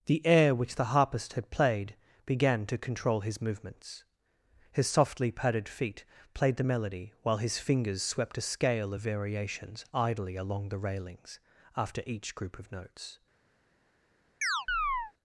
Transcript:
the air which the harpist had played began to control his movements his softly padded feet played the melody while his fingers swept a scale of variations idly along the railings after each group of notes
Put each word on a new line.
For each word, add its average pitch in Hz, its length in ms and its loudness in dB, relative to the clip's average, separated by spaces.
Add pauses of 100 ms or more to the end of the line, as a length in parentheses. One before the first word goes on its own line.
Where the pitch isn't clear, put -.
the 170 200 2
air 160 300 8
which 120 220 -2
the 123 200 2
harpist 131 360 2
had - 180 -6
played 107 440 2 (300)
began 123 400 4
to 120 120 -2
control 113 440 0
his 104 200 -4
movements - 640 -6 (680)
his 135 160 2
softly 131 440 4
padded 113 380 0
feet - 360 -6 (280)
played 135 240 2
the 135 60 0
melody 107 520 -2 (100)
while 110 160 2
his 110 200 -2
fingers 110 420 2
swept - 360 -4
a 117 100 -4
scale 110 480 0
of 98 60 -6
variations 104 920 -4
idly 110 420 0
along 98 340 -4
the 101 100 -4
railings 95 600 -6 (380)
after 113 280 -4
each 113 300 -8
group - 240 -8
of 95 140 -14
notes - 480 -14 (2000)